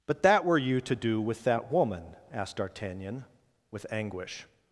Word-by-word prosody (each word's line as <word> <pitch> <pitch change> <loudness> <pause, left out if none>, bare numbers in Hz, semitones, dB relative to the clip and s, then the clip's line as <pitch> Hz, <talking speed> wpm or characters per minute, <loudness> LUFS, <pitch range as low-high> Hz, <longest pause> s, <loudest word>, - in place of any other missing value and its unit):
"But 150 -1 -3
that 195 -1 +8
were 170 -2 +5
you 130 -2 +1
to 130 +1 -1
do 115 -2 -1
with 115 +1 -4
that 120 +2 +1
woman?" 90 - 0 0.2
asked - - -7
D'Artagnan, 100 +5 -7 0.5
with 105 -1 -11
anguish. 105 -4 -6
115 Hz, 165 wpm, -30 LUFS, 100-135 Hz, 0.5 s, that